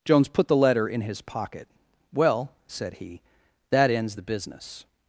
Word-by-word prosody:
Jones 150 -4 +5
put 190 - +1
the 150 - +4
letter 130 -5 +4
in 115 0 -4
his 105 -2 -8
pocket. - - -10 0.4
"Well," - - +1
said - - -9
he, 85 0 -15 0.5
"that 135 -1 +5
ends 110 -2 -2
the 100 - -13
business. 105 0 -9
115 Hz, 165 wpm, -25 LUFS, 105-135 Hz, 0.5 s, Jones